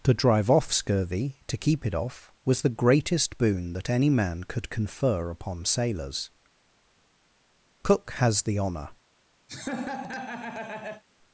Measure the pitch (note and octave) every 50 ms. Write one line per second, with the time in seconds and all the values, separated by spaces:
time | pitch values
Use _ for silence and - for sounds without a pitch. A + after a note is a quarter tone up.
0 | - - A#2+ - - B2+ A2 G#2+ G2+ G#2+ C3+ D#3 - - - - - - G2+ G2
1 | F#2 E2+ F2+ F#2 B2 C#3+ - _ _ - - - - D3 D#3+ D3 - G#2+ F2+ D#2+
2 | F2 B2+ - - - - _ _ _ C3 B2+ - - C#3 A2+ - A#2+ A#2+ C3+ D#3
3 | - - F3 D#3+ - - - - B2 A2 G2+ F2+ F2 F2 F2 F#2 - - B2 B2
4 | C#3 D3 C#3+ B2 G2+ F2+ E2+ F2 F2+ - - G#2+ - - - A2 G#2+ G2+ - -
5 | C#3 C3 G#2+ F2 E2+ E2+ E2+ - - G2+ F2+ E2+ E2+ - - B2 A#2+ A#2+ G#2+ E2
6 | C#2+ C2+ C2+ - - - _ _ _ _ _ _ _ _ _ _ _ _ _ _
7 | _ _ _ _ _ _ _ _ _ _ _ _ _ _ _ _ - - G3+ -
8 | _ - - - B2+ A#2+ G#2+ - - A2 G2+ G2+ G2 G2 F2 D2+ C#2+ - - _
9 | _ _ _ _ _ _ _ _ _ _ - C#3 - C#4 C#4 A#3+ C4 C#4+ C#4 C4+
10 | - - C4+ C4+ C4 - A#3+ A#3+ A#3+ A#3 - A3 A3 G3 G#3 G#3+ G#3+ G#3 G#3+ G#3+
11 | _ _ _ _ _ _